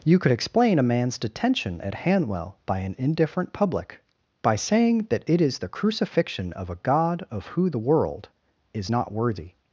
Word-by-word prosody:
You 165 Hz, +4 st, +7 dB
could 155 Hz, -6 st, +3 dB
explain 200 Hz, -, +3 dB
a -, -, +4 dB
man's 120 Hz, 0 st, +1 dB
detention 115 Hz, -, -1 dB
at 100 Hz, 0 st, -6 dB
Hanwell 100 Hz, -, -1 dB
by 95 Hz, -1 st, -2 dB
an 95 Hz, 0 st, -6 dB
indifferent 160 Hz, +6 st, 0 dB
public 205 Hz, -3 st, -2 dB, 0.4 s
by 110 Hz, -, +3 dB
saying 225 Hz, -, +3 dB
that -, -, 0 dB
it 165 Hz, +2 st, +4 dB
is 140 Hz, -5 st, +2 dB
the -, -, -6 dB
crucifixion 180 Hz, -, -1 dB
of 95 Hz, +1 st, -10 dB
a 90 Hz, -, -8 dB
god 165 Hz, -, +1 dB
of 100 Hz, -5 st, -9 dB
who 180 Hz, +2 st, 0 dB
the 165 Hz, -, -4 dB
world 145 Hz, +8 st, +1 dB, 0.4 s
is 110 Hz, -1 st, -5 dB
not 120 Hz, 0 st, -1 dB
worthy. 105 Hz, -6 st, -3 dB
135 Hz, 180 wpm, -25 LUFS, -, 0.4 s, You